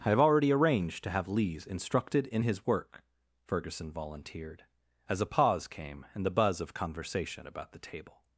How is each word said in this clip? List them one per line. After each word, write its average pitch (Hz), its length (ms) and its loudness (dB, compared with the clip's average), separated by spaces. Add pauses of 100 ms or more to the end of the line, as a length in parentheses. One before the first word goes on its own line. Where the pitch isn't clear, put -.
"I 98 60 2
have 107 100 6
already 147 320 6
arranged 139 520 2
to 98 80 -4
have 90 160 0
Lees 95 400 0
instructed 127 600 0
in 110 160 0
his 107 240 0
work," - 380 -2 (440)
Ferguson 82 460 -4
volunteered 78 720 -10 (440)
as 95 120 0
a 101 60 2
pause 117 400 2
came 73 480 -12
and 98 100 -4
the 92 60 2
buzz 95 300 2
of 80 140 -8
conversation 80 720 -6
about 73 260 -12
the 73 60 -18
table. - 440 -14 (140)